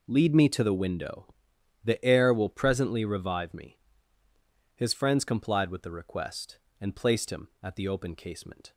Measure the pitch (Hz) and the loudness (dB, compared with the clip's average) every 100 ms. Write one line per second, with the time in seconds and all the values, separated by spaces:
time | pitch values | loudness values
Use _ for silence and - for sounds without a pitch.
0 | - 127 165 156 147 - 107 95 92 87 | 0 2 6 6 6 4 0 2 0 -2
1 | - - - _ _ _ _ _ 110 113 | -6 -10 -18 _ _ _ _ _ -2 0
2 | 127 127 127 117 101 - 135 127 123 113 | 4 6 6 4 0 0 0 2 0 0
3 | 107 101 92 90 87 80 65 _ _ _ | -2 -2 -2 -4 -6 -12 -16 _ _ _
4 | _ _ _ _ _ _ _ _ 120 - | _ _ _ _ _ _ _ _ -4 0
5 | 139 139 - 113 - 101 92 90 87 85 | 0 0 0 -4 0 -2 -2 -6 -10 -12
6 | - 95 - - - - _ _ 98 - | -8 -8 -8 -10 -14 -20 _ _ -8 -2
7 | 123 113 - 80 - _ 92 - 95 95 | 0 0 -2 -10 -12 _ -12 -6 -4 -4
8 | 90 80 92 80 80 - - | -6 -10 -12 -12 -16 -20 -20